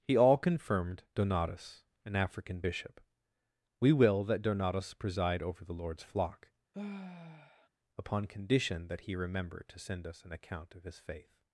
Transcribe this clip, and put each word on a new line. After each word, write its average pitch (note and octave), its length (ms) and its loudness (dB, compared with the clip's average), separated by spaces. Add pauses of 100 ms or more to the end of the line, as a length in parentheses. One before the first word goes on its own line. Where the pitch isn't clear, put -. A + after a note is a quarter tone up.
He C3 160 4
all C3 200 8
confirmed G2 640 0 (120)
Donatus, F#2 680 0 (220)
an G2+ 100 -6
African F#2+ 460 -2
bishop: - 420 -6 (800)
'We C3+ 120 8
will G#2 320 6
that G#2+ 180 0
Donatus F#2+ 520 0
preside F2+ 480 0
over F2 220 -6
the F2 80 -10
Lord's E2 300 -8
flock, - 480 -4 (1500)
upon G2+ 300 -4
condition G2 640 0
that F2 140 -6
he G2 140 -4
remember F2+ 520 -4
to - 100 -20
send F2+ 280 -8
us E2+ 180 -12
an F2 80 -12
account D#2+ 420 -12
of F2 100 -20
his F2 140 -12
faith.' - 420 -14 (120)